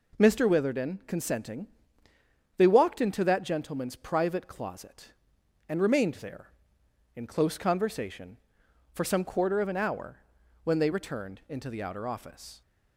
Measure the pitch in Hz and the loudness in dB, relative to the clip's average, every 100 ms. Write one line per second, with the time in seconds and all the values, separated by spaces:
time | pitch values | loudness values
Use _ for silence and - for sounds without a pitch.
0 | _ - 208 208 233 170 135 131 135 190 | _ 4 4 6 4 4 2 -2 -6 -8
1 | - 175 - 120 107 113 208 _ _ _ | -6 -6 -2 -4 -4 -10 -12 _ _ _
2 | _ _ _ _ _ - 185 220 339 - | _ _ _ _ _ 4 8 8 6 2
3 | 226 196 180 190 185 160 151 139 127 - | -2 2 2 2 0 -4 -4 -8 -8 -10
4 | - 165 170 180 - - 101 90 - - | -4 0 0 -2 -8 -10 -10 -10 -20 -20
5 | - _ _ _ _ _ - 160 202 285 | -20 _ _ _ _ _ -8 0 2 4
6 | 202 - 98 - - _ _ _ _ _ | 2 -2 -12 -14 -20 _ _ _ _ _
7 | _ - 120 - 156 - 190 180 214 - | _ -14 -8 -2 -2 0 -2 0 -2 -4
8 | 101 - 92 110 _ _ _ _ _ - | -8 -10 -18 -20 _ _ _ _ _ -6
9 | 165 190 180 - 190 202 196 185 208 - | -2 -2 0 -2 0 0 -2 -2 -4 -4
10 | - - _ _ _ _ - 160 156 190 | -10 -18 _ _ _ _ -2 2 2 0
11 | - 123 95 95 - 135 131 113 95 98 | -6 -8 -8 -12 -12 -10 -8 -6 -6 -6
12 | 117 113 - - - - _ _ _ | -6 -8 -10 -18 -20 -20 _ _ _